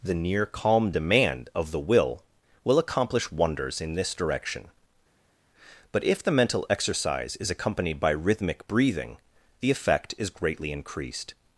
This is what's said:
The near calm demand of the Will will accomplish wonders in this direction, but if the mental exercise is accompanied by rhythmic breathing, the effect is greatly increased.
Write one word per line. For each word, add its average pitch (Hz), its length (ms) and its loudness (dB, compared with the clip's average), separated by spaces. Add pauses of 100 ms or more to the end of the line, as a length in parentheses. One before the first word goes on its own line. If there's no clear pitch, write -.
The 92 120 -2
near 90 300 0
calm 110 460 2
demand 80 640 2
of 80 160 -2
the 80 80 -4
Will 73 440 2 (400)
will 131 160 4
accomplish - 540 -2
wonders 76 480 0
in 80 140 -6
this 82 200 -2
direction, - 540 -4 (1200)
but 104 120 0
if - 180 2
the 190 100 0
mental 120 380 2
exercise 71 680 -2
is 87 120 -4
accompanied 87 500 -2
by 80 100 4
rhythmic 82 580 0
breathing, 98 500 0 (440)
the 127 80 2
effect - 480 0
is - 120 -2
greatly 80 420 -4
increased. - 640 -10 (240)